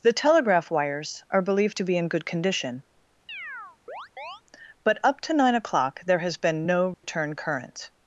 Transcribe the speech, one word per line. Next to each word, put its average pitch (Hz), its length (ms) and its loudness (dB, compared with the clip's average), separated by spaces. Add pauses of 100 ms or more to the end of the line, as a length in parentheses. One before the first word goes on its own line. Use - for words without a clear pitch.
The 233 100 6
telegraph 233 580 4
wires 147 580 -4
are 190 140 2
believed 202 340 0
to 202 60 -2
be 180 120 0
in 170 120 0
good 160 180 -2
condition, 165 560 -4 (2000)
but 214 200 2
up 277 180 2
to - 120 -4
nine 262 220 4
o'clock 143 500 -2
there 180 140 4
has 170 180 -4
been 160 320 -2
no 180 220 2
return 156 480 -6
current. - 540 -8 (160)